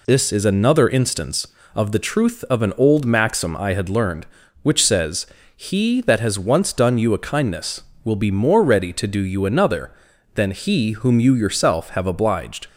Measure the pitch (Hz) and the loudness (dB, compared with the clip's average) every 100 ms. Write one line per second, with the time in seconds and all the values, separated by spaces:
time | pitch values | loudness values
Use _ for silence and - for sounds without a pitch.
0 | - 135 - 104 104 98 117 156 117 131 | 4 2 2 0 2 4 4 4 4 2
1 | 123 - 69 - - _ - - 107 110 | 0 -4 -6 -8 -10 _ -10 -4 -2 -2
2 | - 208 233 - - 120 107 - 139 151 | -2 0 0 -2 -4 0 0 2 4 4
3 | 123 113 110 - 90 80 98 92 90 107 | 2 0 0 -2 -6 -4 -4 -4 -2 -2
4 | 104 80 - _ _ _ 139 151 - 98 | -2 -6 -12 _ _ _ -2 0 2 0
5 | 80 90 - - _ _ - 190 226 247 | 0 -6 -12 -18 _ _ -6 -2 0 0
6 | 240 110 113 95 92 151 196 - 123 120 | 0 0 0 -4 0 0 0 0 0 2
7 | 113 98 - 147 127 80 - - - - | 0 -2 -2 -2 -2 -4 -8 -12 -16 -10
8 | 113 104 104 98 123 220 175 104 90 87 | -6 -2 0 0 2 4 4 2 2 -6
9 | 101 101 95 95 95 139 190 85 65 - | -4 -2 -2 -2 0 2 0 0 -8 -18
10 | _ _ _ - 98 92 - 202 110 104 | _ _ _ -4 -2 -2 -2 0 0 0
11 | 127 120 123 127 101 - 147 82 - - | 2 4 4 2 0 0 0 0 -4 -4
12 | 92 85 110 92 58 - - | -4 0 0 0 -6 -14 -16